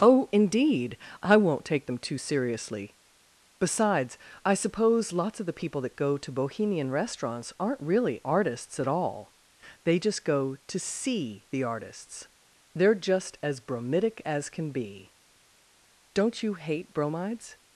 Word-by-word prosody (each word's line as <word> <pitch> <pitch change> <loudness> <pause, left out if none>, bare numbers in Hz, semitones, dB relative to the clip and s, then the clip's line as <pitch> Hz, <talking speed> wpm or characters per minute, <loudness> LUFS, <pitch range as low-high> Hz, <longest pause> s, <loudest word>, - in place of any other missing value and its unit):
"Oh, 260 +4 +9
indeed, 205 - +4 0.2
I 205 +3 +9
won't 170 -10 +4
take 145 -3 -1
them 125 -2 -5
too 145 - -4
seriously. 115 -7 -3 0.6
Besides, 185 - +2 0.3
I 195 - +6
suppose 225 +1 +3
lots 205 +6 -2
of - - -8
the 165 - -6
people 155 -4 -4
that 125 - -6
go 140 -1 0
to 150 - -10
Bohemian 140 +3 -1
restaurants 120 - -3
aren't 220 +10 -2
really 210 +11 +1
artists - - 0
at - - -1
all; - - -2 0.5
they 165 0 +4
just 210 +2 0
go 135 -4 0
to 190 - -4
see 170 - -3
the 135 -1 -2
artists; 115 -3 -8 0.5
they're 190 +6 +7
just 190 -2 -1
as 145 -2 -2
bromidic 130 - -1
as 145 -1 -3
can 160 -3 -6
be, 100 -8 -8 1.0
Don't 225 +3 +1
you 215 -2 0
hate 160 -1 -6
bromides? 185 - -4
165 Hz, 145 wpm, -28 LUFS, 135-210 Hz, 1.0 s, Oh